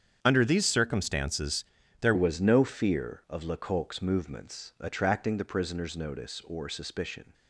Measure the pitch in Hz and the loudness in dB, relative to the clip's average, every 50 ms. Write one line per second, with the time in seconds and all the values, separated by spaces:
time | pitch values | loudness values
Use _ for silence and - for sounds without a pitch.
0 | _ _ _ _ _ 127 135 131 120 113 160 208 185 - - 123 117 - 120 101 | _ _ _ _ _ 6 6 6 6 6 4 2 2 2 2 2 2 2 2 -2
1 | - - - 73 69 73 - - 76 71 - - - _ _ _ _ _ _ _ | -2 0 -2 -2 -2 -2 -2 -4 -4 -4 -4 -6 -8 _ _ _ _ _ _ _
2 | - 117 110 90 90 85 76 82 95 104 113 131 135 - - - 117 101 85 71 | 2 4 4 6 4 2 2 2 4 6 6 6 6 2 0 0 0 2 2 0
3 | 62 58 57 - _ - 73 82 78 82 82 - - - 98 87 76 - - - | -2 -6 -10 -14 _ -10 -10 -8 -4 -6 -6 -6 -4 -2 -2 -2 -2 -4 -8 -4
4 | 90 92 95 92 85 69 69 55 50 - - - - - _ _ - - - - | -2 0 0 0 -2 -4 -12 -12 -12 -14 -16 -16 -16 -18 _ _ -10 -8 -4 0
5 | 101 95 104 - - 113 107 101 95 - - 98 90 82 87 87 85 82 - 85 | 0 0 0 0 -2 -4 -2 -2 -4 -4 -2 -2 -2 -2 -4 -6 -6 -6 -6 -6
6 | 78 76 69 65 62 - - - - - 85 82 71 73 - - 76 - - - | -6 -6 -6 -8 -10 -10 -12 -14 -12 -10 -8 -8 -8 -8 -10 -10 -10 -8 -6 -6
7 | 85 - - - - - _ _ _ | -6 -6 -8 -14 -16 -20 _ _ _